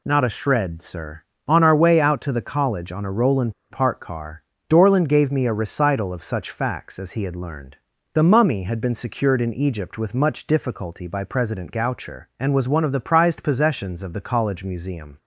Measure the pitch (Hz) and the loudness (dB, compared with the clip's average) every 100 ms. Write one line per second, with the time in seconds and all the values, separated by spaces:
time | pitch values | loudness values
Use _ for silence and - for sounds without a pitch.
0 | - 147 123 - 139 127 92 82 - 85 | 0 2 2 0 0 0 0 -6 -8 -8
1 | 78 78 _ _ - 165 165 151 170 165 | -8 -12 _ _ 0 4 6 6 6 4
2 | 147 143 147 120 - 147 139 95 87 92 | 4 0 -2 -4 -4 -2 -2 -2 -6 -6
3 | 101 101 127 135 120 - _ - 131 - | -4 0 2 2 0 -4 _ -2 -2 -2
4 | - 82 76 80 _ _ _ 160 196 196 | -10 -10 -10 -14 _ _ _ 6 6 6
5 | 151 147 139 139 123 107 110 - 147 131 | 4 2 2 0 0 0 -2 2 2 2
6 | 98 87 - 110 - - 131 87 - - | -2 -4 -4 -4 -6 -6 -4 -4 -10 -10
7 | 92 117 95 87 87 76 67 - _ _ | -8 -4 -4 -6 -8 -10 -14 -20 _ _
8 | _ 156 165 220 208 101 92 113 123 117 | _ 2 6 6 4 0 -2 -2 -2 -2
9 | 117 - 139 127 117 113 143 107 90 - | -6 0 0 2 0 0 -2 -2 -6 -6
10 | 110 123 151 - - 151 131 - 87 - | -4 0 -2 -2 0 0 0 -6 -8 -8
11 | 87 98 98 131 113 98 87 110 120 123 | -8 -6 -4 -2 -2 -4 -6 -4 -4 -4
12 | - 65 - _ 135 139 123 151 156 131 | -10 -14 -18 _ 0 0 2 0 0 -2
13 | - 165 170 - - 127 156 - 98 85 | 2 4 4 2 -2 2 2 0 -6 -6
14 | 92 87 - 123 107 92 95 90 90 85 | -6 -8 -2 0 0 -2 -4 -6 -6 -8
15 | 76 71 | -12 -18